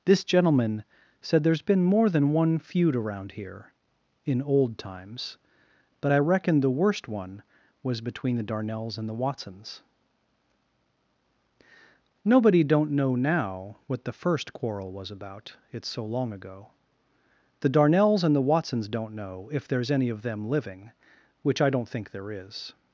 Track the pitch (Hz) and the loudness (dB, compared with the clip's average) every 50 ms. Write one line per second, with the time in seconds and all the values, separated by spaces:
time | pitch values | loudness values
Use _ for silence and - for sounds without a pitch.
0 | _ 180 196 185 - - - 180 180 170 151 127 117 110 107 107 - _ _ _ | _ 4 4 4 4 2 4 4 6 6 4 4 4 2 -2 -4 -8 _ _ _
1 | _ _ _ _ - - 165 160 151 165 165 156 - - 202 190 180 180 196 220 | _ _ _ _ -4 2 2 4 4 4 2 2 2 2 2 4 4 4 4 4
2 | 226 214 170 147 143 143 151 160 165 165 160 156 - - - 180 175 165 131 120 | 4 4 4 4 4 4 4 4 4 2 2 0 -2 -2 0 2 2 2 2 0
3 | 107 107 101 98 98 98 - 110 98 92 92 95 - - _ _ _ _ _ _ | -2 -4 -6 -6 -10 -10 -10 -12 -12 -12 -12 -16 -18 -20 _ _ _ _ _ _
4 | _ _ _ _ _ 156 131 120 143 143 139 139 135 120 110 - - 101 92 92 | _ _ _ _ _ -2 -2 -2 0 2 2 2 2 2 -2 -10 -12 -12 -12 -14
5 | 92 101 113 127 - - - _ _ _ _ _ _ _ _ _ _ _ _ _ | -14 -14 -14 -12 -12 -14 -14 _ _ _ _ _ _ _ _ _ _ _ _ _
6 | - 143 143 143 143 160 185 190 - 180 165 147 135 135 127 139 180 208 196 - | 0 2 2 4 4 4 2 2 2 2 2 4 4 2 2 2 0 0 0 -2
7 | - - 107 101 92 92 98 104 _ _ _ _ _ _ _ _ - 131 123 113 | -8 -8 -8 -8 -8 -10 -14 -16 _ _ _ _ _ _ _ _ -4 -4 -4 -4
8 | 117 120 107 - - 127 123 117 107 101 113 107 107 107 110 110 113 113 110 113 | -6 -10 -10 -4 -4 -2 -2 -2 -2 -4 -4 -4 -4 -6 -6 -6 -8 -8 -8 -8
9 | 110 110 110 117 123 139 139 - - 101 90 98 104 - - - _ _ _ _ | -8 -8 -6 -4 -4 -4 -4 -6 -12 -16 -16 -16 -18 -18 -18 -20 _ _ _ _
10 | _ _ _ _ _ _ _ _ _ _ _ _ _ _ _ _ _ _ _ _ | _ _ _ _ _ _ _ _ _ _ _ _ _ _ _ _ _ _ _ _
11 | _ _ _ _ _ _ _ _ _ _ _ _ _ _ - - - _ _ _ | _ _ _ _ _ _ _ _ _ _ _ _ _ _ -20 -20 -20 _ _ _
12 | _ _ _ _ _ 202 240 262 226 220 180 175 160 135 156 151 151 151 147 139 | _ _ _ _ _ 4 4 6 6 6 6 6 4 4 4 2 2 2 0 0
13 | 139 135 127 123 127 147 170 170 117 95 95 92 95 101 113 _ _ - 131 120 | 2 2 0 0 0 0 0 0 -2 -4 -6 -8 -10 -14 -16 _ _ -8 -8 -6
14 | _ - - - - 175 170 135 - - _ - - 113 104 101 95 95 92 98 | _ -10 -10 -4 -2 -2 -2 -2 -4 -10 _ -8 -6 -6 -6 -6 -8 -10 -10 -12
15 | 95 95 101 95 101 98 98 101 _ - - _ _ _ - 117 - - - - | -12 -12 -14 -14 -14 -14 -16 -16 _ -20 -20 _ _ _ -14 -12 -12 -10 -10 -8
16 | 110 107 113 127 127 117 104 95 95 98 95 95 104 - _ _ _ _ _ _ | -6 -4 -4 -4 -4 -4 -6 -10 -14 -16 -16 -18 -20 -20 _ _ _ _ _ _
17 | _ _ _ _ _ _ _ _ _ _ _ _ - 143 131 151 147 147 160 185 | _ _ _ _ _ _ _ _ _ _ _ _ -2 2 4 6 6 6 6 6
18 | 208 214 214 196 175 160 147 139 131 135 151 165 151 - - 117 104 104 113 113 | 4 4 4 2 2 2 2 2 4 2 2 0 0 -2 -4 -4 -4 -4 -6 -6
19 | 110 110 107 107 104 95 92 92 95 117 147 135 - - 139 123 123 117 143 135 | -6 -8 -10 -10 -10 -10 -10 -12 -10 -6 -8 -8 -4 -2 -4 -2 -2 0 0 0
20 | 131 120 113 104 107 120 110 104 104 110 139 151 123 101 92 95 101 117 _ _ | 0 0 -2 -4 -6 -6 -6 -6 -4 -4 -4 -4 -4 -6 -14 -16 -18 -20 _ _
21 | _ _ _ _ _ _ _ _ _ 147 127 - 156 139 127 127 117 - - 117 | _ _ _ _ _ _ _ _ _ -2 0 2 2 2 2 0 -4 -4 -8 -8
22 | 101 - - 98 98 104 107 98 92 95 - - - - _ _ _ _ | -8 -8 -12 -12 -10 -10 -10 -10 -12 -14 -16 -16 -16 -16 _ _ _ _